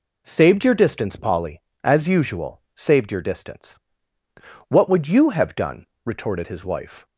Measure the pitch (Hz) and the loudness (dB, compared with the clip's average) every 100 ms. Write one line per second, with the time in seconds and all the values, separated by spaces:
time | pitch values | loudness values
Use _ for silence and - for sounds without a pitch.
0 | _ _ - - 165 202 254 240 175 - | _ _ -8 4 4 6 2 2 2 0
1 | 101 - 113 87 85 85 _ _ - 151 | -6 -4 -2 -2 -4 -12 _ _ 0 2
2 | 151 185 135 92 69 - _ - - 143 | 2 0 0 -6 -10 -12 _ -6 2 2
3 | 101 98 85 90 - - - - _ _ | 2 -6 -6 -8 -12 -16 -20 -20 _ _
4 | _ _ _ - - - _ 156 190 185 | _ _ _ -20 -20 -20 _ 2 4 0
5 | 143 220 311 175 87 - 80 60 _ _ | 2 2 2 2 -2 -2 -6 -8 _ _
6 | - 107 113 90 85 87 92 80 - - | -10 -8 -6 -6 -8 -10 -8 -8 -8 -20
7 | _ | _